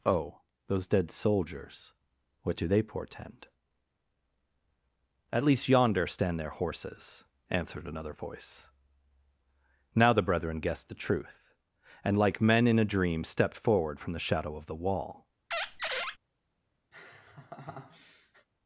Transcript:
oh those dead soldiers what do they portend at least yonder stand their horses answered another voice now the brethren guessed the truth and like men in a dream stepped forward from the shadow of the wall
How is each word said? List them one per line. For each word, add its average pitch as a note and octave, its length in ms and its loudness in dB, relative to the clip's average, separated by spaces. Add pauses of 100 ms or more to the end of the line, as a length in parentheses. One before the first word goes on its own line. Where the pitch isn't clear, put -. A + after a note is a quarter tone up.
oh E2+ 360 0 (260)
those F#2+ 200 -2
dead F#2 240 2
soldiers D#2+ 800 -4 (500)
what F2 140 -2
do E2+ 120 -4
they G2+ 160 4
portend - 640 -12 (1900)
at A#2 100 2
least C#3+ 260 4
yonder A#2 360 4
stand E2+ 340 -2
their D2 120 -6
horses - 720 -8 (240)
answered D#2+ 380 -4
another D2+ 260 -8
voice - 560 -14 (1300)
now A#2 180 6
the G#2 80 4
brethren E2 380 0
guessed D#2+ 300 -4
the - 120 -12
truth - 540 -6 (480)
and G2+ 120 0
like G2+ 240 2
men A2+ 280 6
in A2+ 100 4
a A2 80 4
dream F2+ 380 0
stepped - 340 -2
forward D#2+ 420 0
from - 140 -8
the E2+ 120 -6
shadow D#2 300 -2
of D2+ 120 -14
the D#2+ 80 -8
wall F2+ 500 -4 (3500)